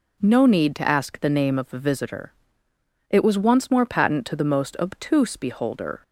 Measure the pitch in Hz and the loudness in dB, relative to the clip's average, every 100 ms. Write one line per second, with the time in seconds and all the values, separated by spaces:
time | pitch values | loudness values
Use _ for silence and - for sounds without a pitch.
0 | _ _ 202 247 269 185 151 - - 147 | _ _ 2 6 6 4 2 0 0 0
1 | - - 151 147 139 135 131 127 143 135 | -2 -4 -2 0 0 -2 -6 -6 -4 -4
2 | 120 101 - _ _ _ _ _ _ _ | -6 -10 -14 _ _ _ _ _ _ _
3 | _ 202 190 202 214 254 - 254 240 - | _ 2 2 2 2 2 2 0 0 0
4 | 135 147 - 151 151 139 139 - 180 - | 0 0 -4 -4 0 -2 -4 -6 -8 -8
5 | - 311 240 - 123 - 117 110 80 - | 0 0 0 -4 -10 -6 -8 -6 -10 -10
6 | _ | _